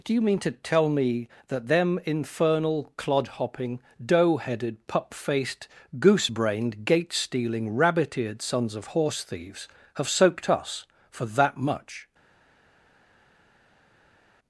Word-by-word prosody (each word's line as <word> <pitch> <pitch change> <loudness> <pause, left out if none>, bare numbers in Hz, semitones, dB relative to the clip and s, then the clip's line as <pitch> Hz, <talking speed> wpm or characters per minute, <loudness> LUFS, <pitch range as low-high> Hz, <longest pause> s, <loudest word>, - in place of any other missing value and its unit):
'Do 225 - -1
you 240 - +3
mean 200 -3 +3
to - - -2
tell 155 +5 +2
me 125 -5 0 0.2
that 130 -4 -5
them 175 +4 +3
infernal 155 0 0
clod 140 -2 0
hopping, 125 0 -6 0.2
dough 170 +5 +5
headed, 115 -3 -6
pup 170 - -3
faced, 135 -4 -3 0.3
goose 190 -3 +6
brained, 110 -1 -2
gate 165 +6 +2
stealing, 115 -4 -2
rabbit 160 +2 +2
eared 110 -2 -4
sons 120 -4 -2
of 105 -2 -10
horse 155 -3 -1
thieves 90 +3 -12 0.3
have - - -4
soaked - - +4
us - - -1 0.2
for - - -7
that 140 +6 +2
much?' 140 +1 -5
135 Hz, 130 wpm, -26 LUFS, 115-160 Hz, 0.3 s, goose